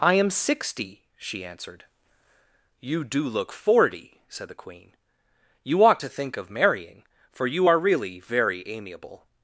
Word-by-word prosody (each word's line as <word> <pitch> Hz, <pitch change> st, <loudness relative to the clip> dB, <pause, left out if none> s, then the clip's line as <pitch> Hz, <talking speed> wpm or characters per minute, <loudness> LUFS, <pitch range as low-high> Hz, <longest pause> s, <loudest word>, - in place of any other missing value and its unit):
"I 180 Hz, +1 st, +6 dB
am 200 Hz, +1 st, +3 dB
sixty," 185 Hz, -, -3 dB
she 95 Hz, -4 st, -9 dB
answered. 90 Hz, -1 st, -14 dB, 0.9 s
"You 155 Hz, +5 st, -4 dB
do 140 Hz, 0 st, -2 dB
look 125 Hz, -6 st, -4 dB
forty," -, -, +1 dB
said -, -, -12 dB
the -, -, -16 dB
queen. 90 Hz, 0 st, -20 dB, 0.7 s
"You 205 Hz, +5 st, +3 dB
ought 230 Hz, -, +7 dB
to 135 Hz, -, -8 dB
think 135 Hz, 0 st, -8 dB
of -, -, -10 dB
marrying, -, -, 0 dB, 0.3 s
for 130 Hz, -, -3 dB
you 180 Hz, +7 st, +2 dB
are 170 Hz, -1 st, +6 dB
really 95 Hz, -, 0 dB
very 90 Hz, -3 st, -1 dB
amiable." 105 Hz, -4 st, -13 dB
135 Hz, 155 wpm, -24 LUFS, -, 0.9 s, ought